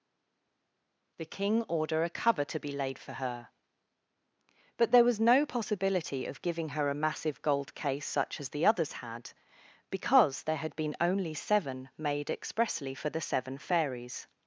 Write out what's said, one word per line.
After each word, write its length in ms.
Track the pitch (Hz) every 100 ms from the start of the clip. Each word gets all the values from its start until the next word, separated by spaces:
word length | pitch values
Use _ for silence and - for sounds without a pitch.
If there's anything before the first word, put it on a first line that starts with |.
| _ _ _ _ _ _ _ _ _ _ _ -
The 80 |
King 380 | 160 - 202 220
order 380 | 226 165 156 160
a 80 | 170
cover 340 | - 233 214 147
to 120 | 156
be 140 | 147
laid 260 | 139 135 131
for 160 | -
her; 360 | 120 131 120 120 _ _ _ _ _ _ _ _ _ _ _ _ -
but 140 | 226
there 140 | 240
was 140 | 240 208
no 260 | 226 262
possibility 800 | 294 247 - 202 190 190 - 135
of 160 | 120 139
giving 280 | 180 165 160
her 200 | 143 143
a 60 |
massive 460 | 143 156 147 160 143
gold 320 | 156 143 139
case 320 | - 147 143 -
such 340 | 143 - -
as 80 | 135
the 160 | 147
others 280 | 175 208 156
had, 400 | - 120 117 - - _ - - _ _
because 520 | 190 - 262 156 -
there 140 | - 156
had 180 | 156
been 200 | - 156 -
only 360 | 175 196 175
seven 540 | 156 - 208 147 131 127 -
made 340 | 151 147 147
expressly 640 | 147 - - 233 - 135
for 160 | 135 151
the 100 | 165
seven 380 | - 135 131 135
Fairies. 680 | - 175 147 123 123 - - _